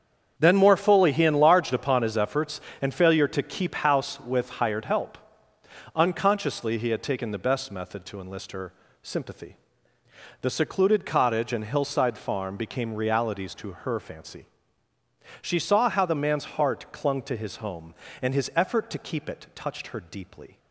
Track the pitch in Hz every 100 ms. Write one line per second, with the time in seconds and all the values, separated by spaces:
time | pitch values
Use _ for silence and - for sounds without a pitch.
0 | _ _ _ _ 160 196 196 190 - 202
1 | 175 135 160 147 151 180 - 127 - 127
2 | 113 107 104 147 156 - - - 135 -
3 | 170 160 143 - - - 180 - 156 139
4 | - - 123 127 123 - 117 107 - 220
5 | - - - _ _ _ _ - - -
6 | 175 - 196 202 147 - 113 113 117 110
7 | - 131 113 104 123 131 - 98 90 98
8 | - 101 92 95 - 98 92 _ _ _
9 | - 170 127 - - - _ _ _ _
10 | _ - - - 127 - 151 - 190 214
11 | - 151 123 113 117 113 107 143 143 -
12 | 127 113 - 101 95 98 113 135 113 107
13 | 110 110 117 101 95 - 104 87 135 113
14 | - 78 - 87 - _ _ _ _ _
15 | _ _ - - - 170 - 202 233 190
16 | 180 151 147 147 - - 143 117 - -
17 | 147 135 - 117 107 - 110 87 82 -
18 | - - 131 135 - 165 185 233 - 127
19 | - 151 - - - - 147 - - 113
20 | 85 101 92 - 71 _ _